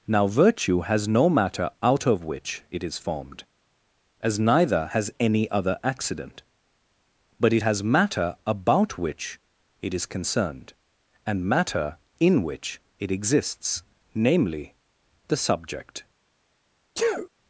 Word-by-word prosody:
Now 105 -2 +4
virtue 115 - +4
has 105 +2 0
no 115 +10 +5
matter 115 - +1
"out 130 +4 +3
of 90 - +3
which" 80 - -7
it - - -7
is - - -4
formed, - - -8 0.8
as 110 -1 0
neither 115 - +4
has 110 -1 -1
any 110 -2 +2
other 95 -2 0
accident; 130 +1 -4 0.9
but 115 -1 +4
it 115 -1 +3
has 105 -2 0
matter 105 - +2
"about 110 - +2
which" 85 - -5 0.4
it 95 -1 -5
is 90 0 -2
concerned, 85 - -3 0.5
and 95 -4 -2
matter 80 - 0 0.2
"in 175 - +5
which" 80 - -7 0.2
it - - -4
exists, 105 +10 0 0.3
namely, - - +1 0.5
the - - +1
subject. - - -3
110 Hz, 120 wpm, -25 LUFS, 95-125 Hz, 0.9 s, no